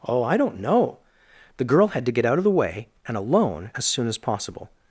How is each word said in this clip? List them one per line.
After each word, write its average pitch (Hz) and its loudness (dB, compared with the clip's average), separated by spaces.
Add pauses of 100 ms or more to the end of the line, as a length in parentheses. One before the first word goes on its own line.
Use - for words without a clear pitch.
"Oh, 120 0
I 143 0
don't 240 -2
know. 160 0 (600)
The 135 -2
girl 156 4
had 127 -6
to 123 2
get 117 2
out 120 2
of 185 0
the 208 4
way, 110 0 (200)
and 117 -4
alone, 107 0
as - -6
soon 120 -2
as 113 -4
possible. - -8 (200)